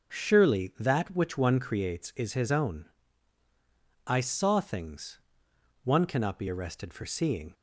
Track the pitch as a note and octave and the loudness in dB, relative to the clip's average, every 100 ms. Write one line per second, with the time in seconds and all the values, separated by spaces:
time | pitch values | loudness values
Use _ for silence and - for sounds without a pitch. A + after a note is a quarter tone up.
0 | _ - - G#3 F#3 G2 F#2 - A2+ C#3+ | _ -10 4 6 6 4 -2 -4 0 0
1 | F3 F3+ E3+ - B2+ B2+ - G#2 F#2+ E2+ | 0 -2 -2 2 4 4 0 -2 -2 -4
2 | - - A2+ C3 A#2 D3 C3 D#2 - _ | -8 -8 -4 -4 0 0 0 -6 -14 _
3 | _ _ _ _ _ _ _ _ _ _ | _ _ _ _ _ _ _ _ _ _
4 | - B2+ B2+ - G3 G#3 - F#2+ D#2+ D2 | -2 -2 0 0 2 2 0 -8 -8 -12
5 | - - _ _ _ _ _ _ B2 D3+ | -16 -18 _ _ _ _ _ _ 0 2
6 | F3+ C3 G#2 - F#2+ F#2 F2 - F2+ - | 2 0 -2 -2 -6 -4 -6 -8 -14 -12
7 | - - E3 F#2 D2+ - | -12 -4 -2 -2 -6 -16